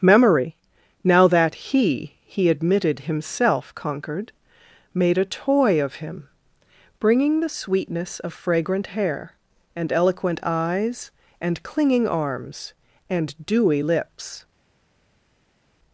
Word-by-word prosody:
Memory, 185 - +6 0.5
now 185 0 +8
that 165 -3 +4
he 210 - -1
he 185 -4 0
admitted 165 -2 +1
himself 160 - -1
conquered, 150 - -7 0.6
made 180 0 +2
a 190 - +2
toy 250 - +2
of 140 -2 -4
him, 160 -1 -11 0.7
bringing 275 +8 +3
the 330 - -2
sweetness 185 - -4
of 170 -2 -8
fragrant 175 +4 -1
hair, 175 -6 -4 0.4
and 170 -2 -4
eloquent 175 0 +1
eyes, 175 +8 -2 0.3
and 170 -1 -3
clinging 255 -7 +1
arms, 140 -8 -5 0.4
and 160 -5 -3
dewy 205 -10 +2
lips. 160 +2 -4
175 Hz, 105 wpm, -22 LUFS, 160-205 Hz, 0.7 s, now